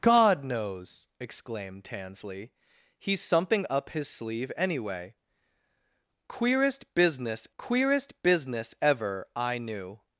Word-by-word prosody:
"God 225 -9 +7
knows!" 105 -8 -6
exclaimed 100 -3 -5
Tansley. 95 +3 -7 0.4
"He's 195 -3 +1
something 190 +4 +3
up 140 +1 -2
his 150 -3 -1
sleeve 115 +2 -2
anyway. 110 - -3 1.1
Queerest 265 +3 +1
business 130 -10 +3
queerest 270 +3 0
business 130 -11 +2
ever 110 -10 +1
I 120 0 -1
knew! 105 -3 -9
125 Hz, 100 wpm, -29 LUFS, -, 1.1 s, God